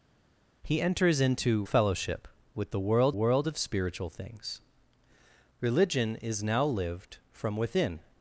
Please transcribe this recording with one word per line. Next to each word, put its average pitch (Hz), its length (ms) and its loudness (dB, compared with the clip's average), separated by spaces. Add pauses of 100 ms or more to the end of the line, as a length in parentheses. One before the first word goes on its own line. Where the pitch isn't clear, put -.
(640)
He 156 180 -2
enters 175 380 2
into 123 460 2
fellowship 101 640 0 (280)
with 104 160 -4
the 101 80 -2
world 113 380 2
world 127 380 0
of 156 100 -6
spiritual 92 520 -4
things. - 520 -14 (1000)
Religion 120 560 2
is 110 260 -6
now 117 240 0
lived 92 520 -4 (120)
from 107 260 -4
within. 113 440 -2 (200)